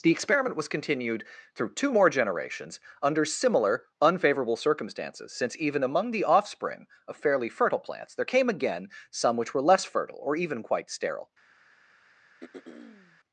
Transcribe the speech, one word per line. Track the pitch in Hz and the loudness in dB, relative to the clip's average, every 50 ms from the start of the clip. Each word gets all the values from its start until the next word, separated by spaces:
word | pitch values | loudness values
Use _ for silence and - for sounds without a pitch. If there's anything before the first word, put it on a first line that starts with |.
| - | 4
The | 170 | 4
experiment | 165 - - - - 285 254 247 151 | 2 2 2 0 0 2 2 -2 -4
was | 151 147 | -4 -6
continued | - - 156 - - 147 127 123 117 113 107 - - - - - _ _ | -4 -6 -6 -2 -2 -2 -2 0 -4 -4 -4 -6 -14 -18 -20 -20 _ _
through | - 123 104 - | -6 -6 -6 -2
two | - 269 285 254 | -2 -2 2 4
more | 208 190 165 | 6 6 6
generations | - 135 117 101 90 80 65 - - - 139 - - - _ - - _ - | 6 4 0 0 0 -4 -4 -6 -8 -10 -10 -12 -14 -18 _ -20 -8 _ 0
under | 143 151 156 151 | 2 2 2 0
similar | 151 - - - 247 202 139 110 98 113 - _ _ _ _ | 0 -2 0 2 4 4 4 4 4 2 0 _ _ _ _
unfavorable | - 160 185 180 - 147 139 139 127 113 117 | 4 4 4 4 2 2 2 2 0 -2 -2
circumstances, | - - 151 151 - 120 95 - - 80 71 - - - - | 0 2 0 0 0 -2 -10 -8 -8 -8 -8 -10 -14 -16 -16
since | - - 131 117 - | -6 -4 -4 -4 -4
even | - 160 147 139 147 131 | -4 -4 -2 0 -2 -2
among | 127 143 170 214 247 | 0 0 -2 -2 -2
the | 226 208 156 | -4 -4 2
offspring | 143 160 196 208 - - _ - - - - - _ - _ _ | 4 4 4 4 0 -10 _ -8 -8 -8 -10 -16 _ -20 _ _
of | - - | -16 -16
fairly | - - 151 139 131 120 110 | -2 0 0 0 2 -2 -4
fertile | - - 247 196 - - | 0 0 0 0 0 -2
plants | - - 69 53 - _ - | -4 -8 -12 -12 -12 _ -6
there | - 123 | -6 -6
came | - - 262 262 | 0 2 2 2
again | 247 208 143 127 113 87 90 95 95 - - - _ | 2 0 0 -2 -2 -2 -4 -8 -12 -16 -20 -20 _
some | - - - 123 117 | -6 0 0 2 2
which | 117 117 - - | 0 -4 -2 -2
were | 139 | 0
less | 131 165 190 185 - | 6 6 4 4 4
fertile | - - - 80 - - - | -4 -4 -4 -4 -4 -10 -8
or | - 139 151 | -6 -4 -2
even | 165 180 156 143 117 | -2 -2 -4 -6 -8
quite | 101 - 107 101 98 - | -4 -4 -4 -4 -4 -8
sterile. | - - - 85 71 50 - _ _ _ _ _ _ _ _ _ _ _ _ _ _ _ _ _ _ _ _ _ _ _ - - - 92 _ - - - - - 220 202 190 175 165 165 _ _ | -8 -6 -6 -6 -6 -6 -12 _ _ _ _ _ _ _ _ _ _ _ _ _ _ _ _ _ _ _ _ _ _ _ -20 -18 -18 -20 _ -18 -20 -20 -20 -20 -20 -20 -20 _ _ _ _ _